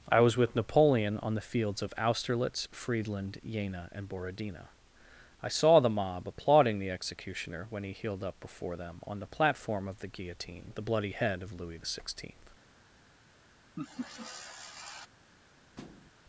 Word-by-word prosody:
I 115 - +8
was 120 0 +7
with 120 -1 +3
Napoleon 115 -2 +5
on 110 0 -2
the 105 - -5
fields 105 -5 -1
of 105 - -5
Austerlitz, 120 +2 0
Friedland, 105 -4 -4
Jena, 95 -5 -5
and 100 -1 -10
Borodina. 95 0 -8 0.8
I - - -3
saw 160 +1 +9
the 120 - +4
mob 95 -4 -3
applauding 140 -8 +6
the 95 -1 -4
executioner 85 0 -6
when 105 -3 -7
he 95 -1 -7
healed 100 0 -6
up - - -6
before 85 - -9
them 85 -1 -11
on 105 -1 -7
the 105 - -9
platform 115 -10 +1
of 95 +2 -10
the 100 - -9
guillotine 90 0 -11
the - - -7
bloody 105 -2 -1
head 95 -1 -1
of 90 -2 -12
Louis 85 -2 -10
the - - -10
Sixteenth. - - -6
105 Hz, 145 wpm, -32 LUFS, 95-115 Hz, 0.8 s, saw